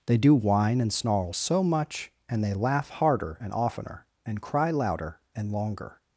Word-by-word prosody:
They 120 - +5
do 140 +6 +8
whine 105 -1 +3
and 110 -3 0
snarl 100 -5 0
so 170 - +1
much, 155 -4 -1 0.2
and 115 -4 -1
they 100 -1 -1
laugh 135 +8 0
harder 120 - 0
and 100 -4 -9
oftener, 115 +1 -4 0.2
and 105 -2 -6
cry 150 +3 0
louder 90 - -3
and 105 -1 -6
longer. 105 -1 -6
110 Hz, 175 wpm, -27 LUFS, 105-145 Hz, 0.2 s, do